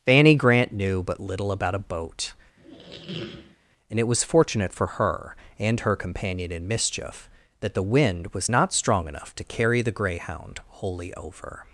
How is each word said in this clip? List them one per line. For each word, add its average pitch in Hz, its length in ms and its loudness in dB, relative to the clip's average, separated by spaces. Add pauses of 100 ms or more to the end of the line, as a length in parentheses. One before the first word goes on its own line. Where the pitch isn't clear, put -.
Fanny 147 300 10
Grant 123 400 6
knew 95 300 0
but 90 160 -4
little 98 320 -4
about 95 240 -2
a 101 40 -4
boat, 82 540 -8 (1500)
and 110 120 -2
it 113 80 0
was 120 160 0
fortunate 120 480 2
for 95 160 -2
her - 480 -2 (200)
and 110 240 0
her 107 140 2
companion 90 560 -6
in 85 160 -6
mischief - 640 -6 (300)
that 107 140 -4
the 101 80 0
wind 98 520 0
was 98 160 -4
not 139 240 2
strong 95 340 0
enough 73 300 -14
to 87 80 -12
carry 120 380 0
the 113 100 0
Greyhound 87 760 -6
wholly 90 480 -8
over. - 600 -14